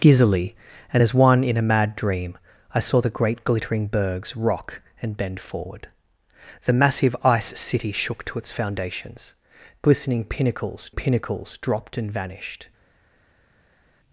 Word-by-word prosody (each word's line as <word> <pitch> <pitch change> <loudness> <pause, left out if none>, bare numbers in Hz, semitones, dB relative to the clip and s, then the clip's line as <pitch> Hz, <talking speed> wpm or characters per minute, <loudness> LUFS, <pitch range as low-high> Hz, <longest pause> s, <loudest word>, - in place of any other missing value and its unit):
Dizzily, 120 - +6 0.4
and 120 - +5
as 115 +1 +3
one 130 0 +6
in 120 -3 0
a - - +1
mad 110 -1 +2
dream 95 -4 -4 0.4
I - - +2
saw 125 - +4
the 120 - -1
great 115 +1 -2
glittering 110 -2 -1
bergs 95 -2 -3
rock 115 -6 -3 0.2
and 110 -2 -6
bend 95 -1 -6
forward, - - -11 0.7
the 125 - +2
massive 130 -1 +4
ice 120 -4 +4
city 115 -4 +4
shook 100 - -1
to - - -7
its - - -5
foundations,... 95 -3 -6 0.5
glistening 135 -5 +3
pinnacles 120 +2 -4
pinnacles 125 -4 -4
dropped 110 +4 -4
and 110 -4 -5
vanished 95 -2 -9
115 Hz, 135 wpm, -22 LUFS, 100-125 Hz, 0.7 s, Dizzily